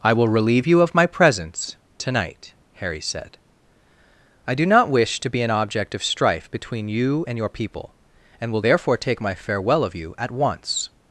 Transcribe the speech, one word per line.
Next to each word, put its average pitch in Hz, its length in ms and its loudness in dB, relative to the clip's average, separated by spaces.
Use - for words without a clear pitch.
"I 113 100 4
will 113 160 4
relieve 113 360 2
you 170 160 4
of 170 140 2
my 170 100 6
presence, 117 720 0
tonight," - 560 -6
Harry 82 240 -8
said. - 360 -10
"I 127 80 -2
do 151 100 0
not 214 240 4
wish 120 300 2
to - 100 -4
be 120 140 -2
an 113 80 0
object 107 420 -2
of 104 100 -6
strife 95 460 0
between 110 400 -8
you 131 380 0
and 120 100 -6
your 110 120 -4
people, - 460 -10
and 117 140 -4
will 110 80 0
therefore 123 400 2
take 123 220 -2
my 101 120 -2
farewell 110 500 0
of 87 120 -6
you, 82 240 -10
at 123 120 -6
once. 123 600 -4